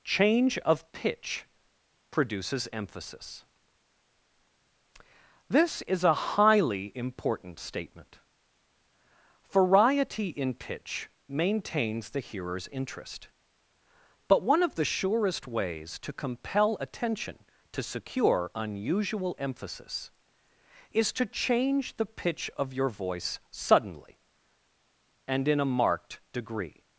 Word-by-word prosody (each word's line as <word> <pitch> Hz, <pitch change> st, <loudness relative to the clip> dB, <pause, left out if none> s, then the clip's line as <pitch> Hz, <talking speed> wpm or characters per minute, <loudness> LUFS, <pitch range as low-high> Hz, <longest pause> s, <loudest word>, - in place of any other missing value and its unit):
Change 230 Hz, +6 st, +5 dB
of 160 Hz, 0 st, +1 dB
Pitch 475 Hz, -, -3 dB, 0.6 s
Produces 120 Hz, -, -1 dB
Emphasis 105 Hz, -4 st, -10 dB, 2.0 s
This 320 Hz, +5 st, +4 dB
is 185 Hz, -1 st, -1 dB
a 160 Hz, +2 st, +3 dB
highly 190 Hz, -, +5 dB
important 115 Hz, -8 st, -4 dB
statement. -, -, -10 dB, 1.3 s
Variety 210 Hz, +4 st, +5 dB
in 135 Hz, -5 st, -3 dB
pitch -, -, -7 dB, 0.2 s
maintains 150 Hz, -, -1 dB
the 140 Hz, -, -2 dB
hearer's 90 Hz, -5 st, -7 dB
interest, 135 Hz, -1 st, -8 dB, 1.0 s
but 195 Hz, -, +7 dB
one 280 Hz, -, +5 dB
of 350 Hz, -, +1 dB
the 155 Hz, -, +1 dB
surest 190 Hz, -, 0 dB
ways 85 Hz, -8 st, -4 dB
to -, -, -8 dB
compel 205 Hz, -, 0 dB
attention 230 Hz, -4 st, -4 dB, 0.3 s
to -, -, -3 dB
secure 90 Hz, -, 0 dB
unusual 175 Hz, -, -2 dB
emphasis 135 Hz, -2 st, -6 dB, 0.8 s
is 225 Hz, -2 st, +3 dB
to 255 Hz, -, 0 dB
change 260 Hz, +5 st, +1 dB
the 225 Hz, -, +1 dB
pitch 180 Hz, -6 st, -3 dB
of 135 Hz, -1 st, -2 dB
your 135 Hz, 0 st, 0 dB
voice 90 Hz, -4 st, -4 dB
suddenly -, -, +2 dB, 1.1 s
and 135 Hz, +2 st, 0 dB
in 150 Hz, -1 st, +4 dB
a 140 Hz, -, +2 dB
marked 125 Hz, -3 st, +1 dB
degree. 110 Hz, -8 st, -6 dB
150 Hz, 100 wpm, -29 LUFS, -, 2.0 s, but